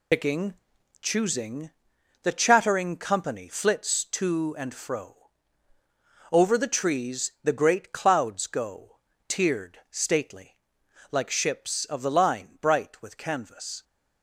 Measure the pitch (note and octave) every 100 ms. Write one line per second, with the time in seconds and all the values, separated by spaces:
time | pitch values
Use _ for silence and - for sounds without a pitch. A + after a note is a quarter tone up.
0 | _ D#3 C#3+ D3+ G3 - _ _ _ _
1 | - G#3+ G#3 B2 A2 C3 D#3 _ _ _
2 | _ _ F3+ F3 - A#3 G#3+ F#3+ F3+ E3
3 | - G3 D#3+ G#2 F2+ - G3+ G3+ - -
4 | - - F#3 E3 D#3 D3+ C3 - - A#2+
5 | F2+ _ _ _ _ _ _ _ _ _
6 | _ _ - E3+ F#3 A3+ C4+ - F3+ C3+
7 | B2 B2+ - _ D3 C3+ D3+ F#3 - -
8 | G3 F3+ A#2 G2 - C3 A2 F#2 - _
9 | _ _ _ - F3+ A#2 F2+ - _ -
10 | - D#3 - F#2 F#2+ _ _ _ _ _
11 | - C#3+ B2+ - D#3 C3 - - - C#3
12 | C3+ D3+ F#3 A2+ F2 _ D3+ D3+ G2+ -
13 | G#2+ - D#3+ C#3+ G#2 - - - _ _
14 | _ _